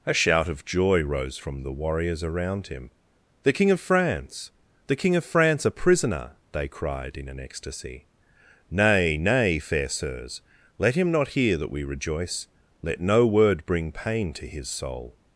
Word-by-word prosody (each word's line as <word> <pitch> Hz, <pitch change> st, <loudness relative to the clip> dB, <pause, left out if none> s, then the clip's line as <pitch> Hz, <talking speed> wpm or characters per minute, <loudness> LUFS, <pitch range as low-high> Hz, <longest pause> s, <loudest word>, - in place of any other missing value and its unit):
A -, -, +1 dB
shout -, -, +4 dB
of -, -, -8 dB
joy 90 Hz, -1 st, +3 dB
rose 70 Hz, -3 st, -4 dB
from 70 Hz, -1 st, -9 dB
the 65 Hz, -1 st, -8 dB
warriors 80 Hz, +3 st, -3 dB
around 90 Hz, +4 st, -4 dB
him. 65 Hz, -6 st, -13 dB, 0.5 s
"The 140 Hz, -, +5 dB
King 200 Hz, 0 st, +4 dB
of 185 Hz, -3 st, +2 dB
France! 185 Hz, -3 st, 0 dB, 0.4 s
The 140 Hz, -, +1 dB
King 180 Hz, +6 st, +1 dB
of 170 Hz, -2 st, +1 dB
France 160 Hz, -3 st, +3 dB
a -, -, +4 dB
prisoner!" 80 Hz, -, +1 dB
they -, -, -4 dB
cried 65 Hz, -1 st, -7 dB
in 70 Hz, 0 st, -11 dB
an 65 Hz, 0 st, -12 dB
ecstasy. 65 Hz, -1 st, -12 dB, 0.6 s
"Nay, 90 Hz, -4 st, +4 dB
nay, 90 Hz, -1 st, +3 dB
fair 80 Hz, -, -2 dB
sirs, 65 Hz, -, -6 dB, 0.4 s
let 120 Hz, -, +2 dB
him 180 Hz, -1 st, +2 dB
not 145 Hz, -5 st, +2 dB
hear 125 Hz, -5 st, +2 dB
that -, -, -6 dB
we 70 Hz, +1 st, -6 dB
rejoice! 75 Hz, +5 st, -5 dB, 0.4 s
Let -, -, -5 dB
no 105 Hz, +6 st, +5 dB
word 105 Hz, -7 st, +4 dB
bring 85 Hz, -3 st, -2 dB
pain 110 Hz, -6 st, -4 dB
to -, -, -11 dB
his -, -, -10 dB
soul!" -, -, -8 dB
90 Hz, 170 wpm, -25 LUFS, -, 0.6 s, The